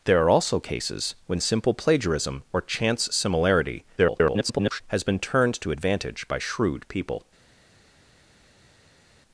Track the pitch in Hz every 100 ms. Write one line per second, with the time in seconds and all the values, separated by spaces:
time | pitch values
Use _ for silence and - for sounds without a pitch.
0 | - 90 82 127 - 92 - 60 - 52
1 | - - - 87 - 113 127 - - 156
2 | 92 76 73 67 - 90 - - 113 117
3 | - - 104 82 90 92 67 58 - -
4 | 90 - - 107 - - 101 - - 101
5 | - 98 - 135 123 117 - 71 92 98
6 | 67 55 - 67 - - 101 67 - 98
7 | - 67 _ _ _ _ _ _ _ _
8 | _ _ _ _ _ _ - _ _ _
9 | _ _ _